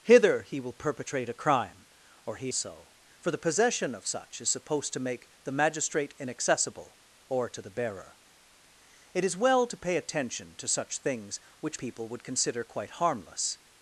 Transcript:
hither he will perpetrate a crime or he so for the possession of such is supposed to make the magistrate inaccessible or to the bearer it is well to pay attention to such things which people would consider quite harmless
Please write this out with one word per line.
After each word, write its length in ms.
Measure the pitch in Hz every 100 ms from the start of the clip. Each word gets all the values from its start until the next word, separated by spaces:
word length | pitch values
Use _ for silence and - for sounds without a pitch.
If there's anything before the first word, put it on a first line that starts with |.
hither 400 | - 240 196 123
he 180 | 101 139
will 140 | 123
perpetrate 560 | - 151 135 131 139 117
a 40 |
crime 540 | 117 156 131 98 90 - - - -
or 100 | -
he 160 | 107 131
so 400 | - 101 80 78 - - -
for 100 | -
the 80 | 147
possession 560 | 170 165 233 - 165
of 120 | 104 -
such 340 | - - -
is 80 | 117
supposed 440 | 127 - 151 -
to 80 | 143
make 280 | 127 123 - -
the 100 | -
magistrate 640 | 135 156 156 - 156 143 -
inaccessible 760 | 127 117 - 156 - - 87 - - - -
or 200 | 131 117
to 120 | -
the 100 | 107
bearer 460 | 110 117 95 - - - - - - - - - - -
it 100 | 185
is 120 | 185 175
well 300 | 254 262 240
to 100 | -
pay 200 | 175 170
attention 580 | - 156 123 - 87 82
to 120 | 120
such 300 | - 110 -
things 420 | 147 123 101 - - -
which 220 | 156 -
people 320 | 123 - 113
would 160 | 120
consider 400 | - 131 - 120
quite 260 | 113 - 104
harmless 680 | - 170 127 80 78 - - - -